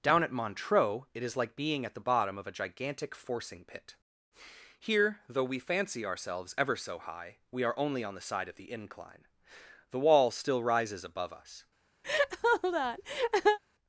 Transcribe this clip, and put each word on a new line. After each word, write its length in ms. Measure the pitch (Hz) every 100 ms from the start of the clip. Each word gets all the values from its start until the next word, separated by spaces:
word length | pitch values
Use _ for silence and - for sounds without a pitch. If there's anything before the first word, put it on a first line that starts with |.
Down 220 | 143 165
at 80 | 160
Montreux 720 | 123 110 98 - 208 113 113 139
it 100 | 117
is 140 | 120 127
like 180 | 117
being 300 | - 151 147
at 80 | 113
the 80 | 117
bottom 360 | 107 123 98 98
of 100 | 95
a 40 |
gigantic 640 | 90 95 - 131 147 147
forcing 520 | - - 120 - 90
pit; 320 | - - - - _ _ _ - - - - _
here, 400 | - 214 208 208 -
though 160 | 127
we 160 | 131 131
fancy 440 | - 180 202 120
ourselves 520 | 101 90 - 90 90 -
ever 180 | 139
so 220 | 113 - 87
high, 400 | - 82 87 - _
we 100 | 127
are 160 | 120 -
only 260 | 147 131
on 120 | 104
the 60 | 95
side 280 | - 98 92
of 60 |
the 160 | - 95
incline. 560 | 113 104 - 85 90 _ _ _ - - - _
The 80 | 127
wall 320 | 147 151 123
still 320 | - - 127
rises 400 | 120 117 110 98
above 280 | 90 92 90
us. 340 | 82 - - _ _ _ _ - 605 554 - 466 440 370 339 254 240 453 571 480 403 415 415 _ _